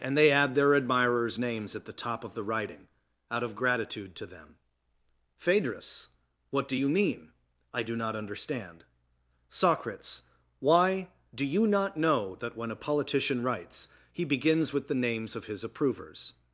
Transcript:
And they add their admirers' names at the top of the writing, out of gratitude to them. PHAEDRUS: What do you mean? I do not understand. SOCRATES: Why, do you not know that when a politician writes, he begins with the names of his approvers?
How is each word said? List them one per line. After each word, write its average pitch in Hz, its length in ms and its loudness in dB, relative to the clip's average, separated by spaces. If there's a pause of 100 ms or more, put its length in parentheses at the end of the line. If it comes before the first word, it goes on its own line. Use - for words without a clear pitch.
And 135 160 0
they 151 140 8
add 139 240 4
their 143 180 6
admirers' 123 640 2
names 113 380 -4
at 104 100 -8
the 101 80 -12
top 117 300 -6
of 107 100 -12
the 113 100 -6
writing, 104 440 -4 (420)
out 117 140 -2
of 113 120 -6
gratitude 110 600 -2
to 107 100 -10
them. 80 300 -20 (840)
PHAEDRUS: 175 720 0 (400)
What - 180 -2
do 131 80 -2
you 135 140 0
mean? 143 440 0 (420)
I 120 100 -2
do 117 140 -4
not 113 180 -4
understand. 101 720 -8 (640)
SOCRATES: - 720 0 (380)
Why, 180 500 4 (260)
do 135 100 -2
you 196 220 2
not 196 300 2
know 123 380 2
that 117 200 -8
when 113 160 -6
a 110 60 -6
politician 143 680 0
writes, 110 460 -4 (200)
he 175 140 -6
begins 147 480 2
with 139 160 -2
the 143 80 -2
names 117 400 -2
of 107 100 -8
his 107 200 -6
approvers? 90 680 -4 (220)